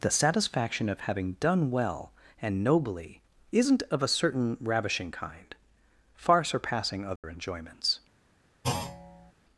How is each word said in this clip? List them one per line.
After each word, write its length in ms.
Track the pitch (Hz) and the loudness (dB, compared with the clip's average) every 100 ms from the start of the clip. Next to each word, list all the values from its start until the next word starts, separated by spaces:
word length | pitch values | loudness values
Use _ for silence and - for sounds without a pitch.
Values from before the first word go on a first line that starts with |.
The 80 | 104 | 2
satisfaction 800 | - 147 202 208 131 117 - 110 | 4 4 2 0 -2 -2 -2 -2
of 120 | 98 | -2
having 320 | - 98 92 | -4 -2 -4
done 360 | 92 151 185 143 | 0 2 2 2
well 420 | 123 110 76 - - - - | 2 0 -4 -10 -18 -20 -8
and 220 | 110 95 | -4 0
nobly 580 | 110 165 127 87 82 - _ _ _ | 4 4 2 -6 -12 -18 _ _ _
isn't 320 | 208 262 262 - | 0 4 2 2
of 100 | 147 | 0
a 60 | 135 | 0
certain 500 | - 170 131 120 117 | 2 2 2 -2 -2
ravishing 520 | 110 113 104 - 87 | 0 0 0 -4 -6
kind, 420 | - 80 78 - - _ _ _ _ _ - | -10 -12 -12 -20 -20 _ _ _ _ _ -4
far 260 | - 175 | 4 6
surpassing 640 | 151 127 - 117 - 98 | 4 -2 0 -2 -2 -6
other 260 | 98 95 80 | -6 -8 -8
enjoyments. 720 | 85 92 87 80 - - - _ _ _ _ _ _ 127 - - - - - - _ _ | -10 -8 -8 -10 -4 -2 -2 _ _ _ _ _ _ -4 -4 -6 -12 -18 -20 -20 _ _